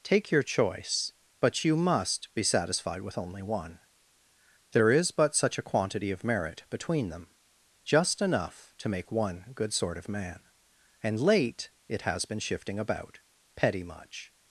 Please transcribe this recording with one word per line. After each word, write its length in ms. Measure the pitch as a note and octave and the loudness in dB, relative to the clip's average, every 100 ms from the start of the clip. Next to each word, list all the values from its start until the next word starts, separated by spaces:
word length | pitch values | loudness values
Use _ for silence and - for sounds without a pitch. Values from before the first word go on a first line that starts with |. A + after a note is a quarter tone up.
Take 280 | - G3+ - | 4 2 4
your 120 | D#3 | 2
choice, 680 | - - G#2 - - - - _ _ _ | 4 2 2 0 -4 -4 -4 _ _ _
but 240 | C3 - | 0 2
you 120 | E3 | 2
must 580 | D#3 F3+ C3+ F#2 - - | 2 2 2 0 -4 -4
be 100 | - | -2
satisfied 580 | G2 G#2+ F2 F#2 F#2 F2 | 2 2 0 -2 -2 -6
with 160 | G2+ - | -6 -6
only 240 | F2+ G2 | -8 -8
one. 380 | G2 A2 B2 - _ _ _ _ _ _ _ _ _ | -4 -4 -6 -16 _ _ _ _ _ _ _ _ _
There 180 | A#2+ A2 | 4 6
is 220 | C#3 F3 | 6 2
but 240 | - D3+ | 2 2
such 220 | - C3 - | 4 0 -2
a 60 | |
quantity 480 | - A2 F#2+ G#2 G2 | -2 -2 0 -2 -4
of 120 | F#2+ | -2
merit 400 | A#2 A2 D#2+ - - | 0 0 -2 -8 -10
between 400 | - - D#3+ G2+ | -8 -2 -2 -2
them; 200 | D#2+ E2+ _ _ _ _ _ | -6 -14 _ _ _ _ _
just 380 | - D3 F3+ - | 4 4 4 0
enough 520 | G3 B2+ - - - - | 2 0 -2 -10 -20 -8
to 120 | A2+ | -4
make 220 | F#2+ - | -4 -2
one 400 | A2 G#2 F2+ F#2 | -2 -2 -4 -12
good 200 | C3 A2 | -6 -4
sort 240 | - F#2 E2+ | -2 -2 -4
of 120 | E2+ | -6
man; 340 | G#2 F2+ F2 _ _ _ _ _ _ | -6 -6 -10 _ _ _ _ _ _
and 160 | A2 G#2+ | -2 2
late 520 | D#3+ G#3+ B2 - - _ - | 4 4 2 -4 -14 _ -8
it 160 | G#2+ | -4
has 220 | - F2+ | -2 -2
been 140 | - G#2+ | -4 -6
shifting 400 | - F2 - G2+ | -4 -6 -6 -6
about 400 | G#2+ F#2+ - - _ _ _ | -4 -4 -6 -18 _ _ _
petty 280 | - A#2+ G2 | 0 0 0
much. 500 | F2 D#2+ - - - _ _ | -10 -14 -16 -16 -18 _ _